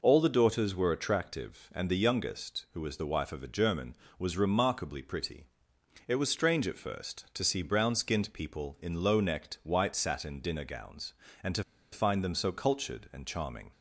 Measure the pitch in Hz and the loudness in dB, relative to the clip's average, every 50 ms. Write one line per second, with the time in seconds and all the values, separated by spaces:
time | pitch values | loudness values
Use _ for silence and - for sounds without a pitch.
0 | - 120 139 156 156 156 123 123 117 110 110 120 107 101 95 90 92 87 80 - | 8 8 8 8 6 6 6 6 6 6 6 4 0 0 2 2 2 2 2 2
1 | - - 107 92 - - - 69 60 52 - - - - - - 92 87 92 92 | 0 0 0 0 0 -4 -8 -8 -8 -10 -12 -18 -20 -10 -6 -4 0 0 2 4
2 | 104 117 127 120 82 57 52 - - - _ - - _ _ 85 78 73 69 - | 4 4 2 2 -2 -4 -6 -8 -12 -10 _ -12 -14 _ _ -6 -6 -6 -4 -6
3 | 80 73 76 76 73 - 80 71 67 65 - 101 107 110 95 73 62 62 64 _ | -4 0 0 0 0 -2 -6 -10 -10 -8 0 2 2 2 2 -2 -6 -8 -14 _
4 | - - - _ 92 92 82 92 101 95 101 113 123 127 123 - - 73 71 69 | -20 -20 -10 _ -4 -4 0 2 2 4 4 4 4 2 0 -2 -8 -8 -8 -10
5 | 65 - - 80 - - - - 69 _ _ _ _ _ _ _ _ _ _ - | -8 -6 -6 -6 -6 -6 -10 -16 -18 _ _ _ _ _ _ _ _ _ _ -20
6 | - - 123 135 143 135 - - 160 165 170 160 113 90 - - - - - - | -4 -2 0 0 0 -2 0 2 2 2 2 2 0 -2 -4 -6 -8 -10 -10 -8
7 | - - - - - _ _ - 92 - - 95 87 90 101 107 110 117 117 113 | -10 -12 -14 -14 -18 _ _ -2 -2 0 0 -2 -2 2 2 2 2 2 0 -2
8 | - - 113 107 98 - - - 82 - - 78 73 71 69 _ - 85 85 85 | 0 0 0 0 0 -2 -4 -8 -8 -6 -6 -6 -6 -8 -8 _ -6 -4 -2 2
9 | 92 101 107 107 101 87 78 76 - - - - _ 78 87 90 95 - - - | 4 4 4 4 4 2 0 -2 -6 -12 -16 -12 _ 0 2 2 2 2 0 -2
10 | - 87 71 - - 76 71 69 69 85 82 76 71 65 69 57 52 50 50 - | -2 -2 -2 -4 -4 -8 -8 -6 -4 -4 -4 -4 -4 -8 -10 -12 -12 -14 -14 -14
11 | - - _ _ - - - - - 95 92 107 98 _ _ _ _ _ - - | -14 -14 _ _ -20 -20 -20 -8 -4 -2 -2 -2 -4 _ _ _ _ _ -4 0
12 | 110 104 101 98 92 90 85 - - 95 87 - - 139 139 139 - - 62 57 | 0 2 2 2 0 0 -2 0 -2 -2 -2 0 0 0 0 0 -4 -8 -8 -10
13 | - - - 67 69 - - 85 78 67 60 57 50 50 - _ | -12 -14 -14 -12 -10 -8 -6 -6 -6 -6 -8 -12 -14 -16 -20 _